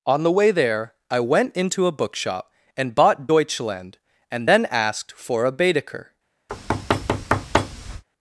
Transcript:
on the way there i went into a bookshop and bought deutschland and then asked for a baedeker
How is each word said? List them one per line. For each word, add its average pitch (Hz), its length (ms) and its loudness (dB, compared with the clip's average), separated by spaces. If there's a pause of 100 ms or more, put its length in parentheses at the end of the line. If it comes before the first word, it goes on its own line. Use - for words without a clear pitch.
on 143 180 2
the 170 80 4
way 208 200 4
there 113 420 0 (160)
i 123 100 0
went 156 360 0
into 185 300 0
a 180 60 2
bookshop 110 600 -6 (240)
and 131 200 -4
bought 151 340 4
deutschland 113 720 0 (340)
and 120 180 -2
then 214 200 4
asked 110 500 -2
for 120 280 -2
a 131 80 0
baedeker 156 640 -2 (2000)